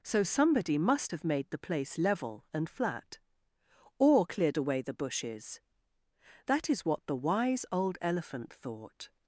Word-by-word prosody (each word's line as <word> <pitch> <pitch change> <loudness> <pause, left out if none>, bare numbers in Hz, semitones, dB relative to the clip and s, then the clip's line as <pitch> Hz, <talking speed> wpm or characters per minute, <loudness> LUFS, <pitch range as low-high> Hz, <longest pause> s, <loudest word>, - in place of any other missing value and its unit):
So 210 -2 +2
somebody 270 - +3
must 255 - +2
have 170 -4 -7
made 145 -4 -1
the - - -6
place 150 -5 -5
level 155 - -1
and 155 +1 -2
flat, 255 - -5 0.8
or 275 -7 +7
cleared 165 -5 0
away 140 -3 0
the 135 +1 -7
bushes! 120 -6 -6 0.9
That 285 +5 +1
is 290 - 0
what 155 -2 -1
the 145 - -2
wise 220 - 0
old 185 0 -1
elephant 170 -8 -4
thought! 110 -3 -12
165 Hz, 150 wpm, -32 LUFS, 140-210 Hz, 0.9 s, or